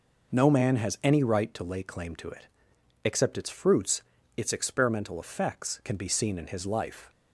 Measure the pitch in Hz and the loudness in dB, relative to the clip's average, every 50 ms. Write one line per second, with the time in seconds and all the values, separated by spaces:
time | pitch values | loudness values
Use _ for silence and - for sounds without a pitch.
0 | _ _ _ _ _ _ - 123 131 151 147 131 127 131 131 117 110 101 - - | _ _ _ _ _ _ 2 6 6 6 6 6 4 4 2 2 0 -2 -4 0
1 | - 139 147 147 135 113 110 104 110 113 _ - 92 85 92 95 92 - - 92 | 2 4 4 4 4 4 2 2 2 -2 _ -8 -8 -6 -6 -6 -8 -8 -8 -8
2 | 87 85 82 - - 85 - - - _ _ _ _ _ _ _ _ _ _ _ | -8 -8 -10 -10 -12 -12 -12 -12 -18 _ _ _ _ _ _ _ _ _ _ _
3 | _ - - - 127 120 - 104 - - - - - 95 101 120 95 - - - | _ -2 2 2 0 2 0 -6 -8 -8 -14 0 2 4 4 4 2 0 -4 -4
4 | _ _ _ _ _ _ _ - 110 - 117 - - - - - 131 120 110 107 | _ _ _ _ _ _ _ -6 -4 -4 -4 -4 -4 -2 0 2 2 2 2 -2
5 | 101 - 92 82 - - - - 196 151 - _ - - - - _ - 110 87 | -4 -6 -8 -10 -10 -10 -6 -4 -4 -4 -4 _ -8 -8 -8 -8 _ -6 -6 -4
6 | 101 87 - - 120 107 95 85 80 - - 90 85 98 107 113 85 64 - - | -2 -2 0 0 0 0 -2 -4 -6 -8 -8 -6 -4 -2 -2 -2 -2 -4 -8 -16
7 | - - _ _ _ _ | -20 -20 _ _ _ _